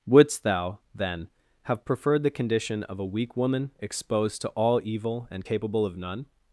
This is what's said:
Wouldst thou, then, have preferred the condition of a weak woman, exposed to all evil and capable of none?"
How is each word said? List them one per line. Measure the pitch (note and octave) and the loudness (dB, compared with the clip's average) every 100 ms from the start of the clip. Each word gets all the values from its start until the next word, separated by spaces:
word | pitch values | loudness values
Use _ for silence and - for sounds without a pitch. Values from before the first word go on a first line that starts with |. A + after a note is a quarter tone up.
| - | 8
Wouldst | C3+ D3 - | 8 8 4
thou, | G#2+ F2+ F2+ G2+ _ | -2 -2 -4 -10 _
then, | G2+ F#2+ F2 E2 _ _ _ | -6 -4 -4 -10 _ _ _
have | - A#2+ | -6 -4
preferred | - B2+ D3 D3 | -2 -2 2 2
the | D3 | 0
condition | - A#2+ A2+ - G#2+ | -2 0 0 0 -6
of | - G2 | -6 -6
a | |
weak | G2 G#2 A#2+ B2 | -4 -4 -4 -2
woman, | B2+ C3 C#3 _ | 0 0 -4 _
exposed | G#2 - - A2 G#2+ - | -10 -8 -2 0 0 -2
to | - | -6
all | - A2+ A#2+ | 0 2 2
evil | A2 A2 A2+ A#2 B2 | -2 -4 -4 -6 -8
and | F#2+ | -12
capable | - A2 G#2+ A2 | -4 -4 0 0
of | G#2 F2 | -2 -4
none?" | F2+ G2+ C#3+ _ _ | -8 -8 -12 _ _